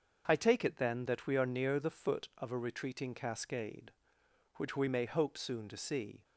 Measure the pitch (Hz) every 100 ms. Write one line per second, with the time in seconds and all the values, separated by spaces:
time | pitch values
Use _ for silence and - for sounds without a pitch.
0 | _ _ - 160 226 240 - - 123 120
1 | 123 120 - 135 127 123 131 143 156 -
2 | - 139 - - 120 123 120 - 135 -
3 | 131 120 123 110 - 127 107 - - _
4 | _ _ _ _ _ - 135 143 135 127
5 | 120 165 147 - - 120 104 101 - 143
6 | 104 - _